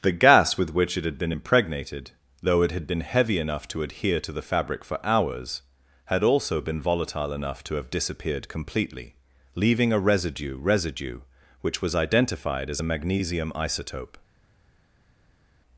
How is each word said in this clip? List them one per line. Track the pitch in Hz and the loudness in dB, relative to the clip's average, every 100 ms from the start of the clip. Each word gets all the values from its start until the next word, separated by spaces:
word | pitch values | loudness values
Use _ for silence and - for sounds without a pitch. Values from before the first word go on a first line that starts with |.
The | 98 | 0
gas | 87 131 131 82 - | 6 8 10 8 0
with | 82 | 0
which | 80 90 92 | 2 2 0
it | |
had | 82 71 | -2 -2
been | 85 | -4
impregnated, | 78 - 123 92 71 69 71 65 _ _ _ | -4 2 2 4 -6 -6 -10 -12 _ _ _
though | 87 87 | 2 4
it | 87 | 2
had | 87 78 | 0 -4
been | 85 | -4
heavy | 78 127 113 92 | 0 0 2 0
enough | 76 76 - | -2 -4 -6
to | 80 | -6
adhere | 76 - 101 82 | -6 -2 0 0
to | - | -2
the | 71 | -8
fabric | - 87 73 71 | -2 -2 -2 -6
for | - - | -6 -6
hours, | 101 113 80 64 62 - _ _ _ _ | 0 0 0 -4 -10 -12 _ _ _ _
had | - 92 | -2 2
also | 107 139 - 82 | 4 4 2 -4
been | 73 80 | -2 -4
volatile | 80 87 80 80 73 | 0 0 -2 -4 -4
enough | 71 71 67 | -4 -6 -8
to | - | -6
have | 76 65 | -6 -4
disappeared | 87 - 78 80 69 - | -6 -4 -6 -4 -4 -6
completely, | 82 73 110 98 64 58 _ _ _ _ | -8 -4 -2 -2 -6 -16 _ _ _ _
leaving | - 110 117 117 | 0 2 4 2
a | 110 | 2
residue | 98 101 85 73 71 65 | 4 2 0 -4 -8 -2
residue | 82 104 82 69 67 60 - _ _ _ | 2 2 0 -6 -10 -10 -16 _ _ _
which | 87 - | -4 -2
was | 90 | -2
identified | 82 80 113 127 - 78 67 69 | 0 2 2 2 -2 -4 -4 -4
as | 73 | -4
a | |
magnesium | 82 80 82 95 87 85 80 | -4 -2 -2 -2 -2 -4 -4
isotope. | 76 78 - 71 67 62 - _ _ _ _ _ _ _ _ _ _ _ _ _ _ _ | -4 -4 -4 -8 -10 -12 -18 _ _ _ _ _ _ _ _ _ _ _ _ _ _ _